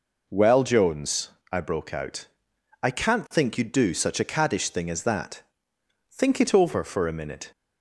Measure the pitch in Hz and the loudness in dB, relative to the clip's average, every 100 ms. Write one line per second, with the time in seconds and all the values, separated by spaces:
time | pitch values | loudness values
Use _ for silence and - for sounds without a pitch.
0 | _ _ _ 98 107 131 123 120 90 76 | _ _ _ 2 6 6 6 4 4 0
1 | 71 - - _ _ 90 82 80 - 73 | -6 -6 -8 _ _ -6 -4 -6 -6 -8
2 | 67 - - _ _ _ _ _ 123 - | -8 -12 -18 _ _ _ _ _ -4 -2
3 | - 226 - - 127 - 117 135 107 - | -2 -2 0 0 0 -2 -2 2 2 0
4 | 98 - 107 - 156 98 - 90 85 85 | -2 -2 -4 0 0 0 -2 -4 -4 -4
5 | 120 101 - - _ _ _ _ _ _ | -2 -2 -6 -16 _ _ _ _ _ _
6 | _ - 262 - 226 196 170 101 82 - | _ -2 0 2 4 4 4 0 -4 -2
7 | 82 80 76 69 - _ _ _ | -2 -2 -8 -10 -14 _ _ _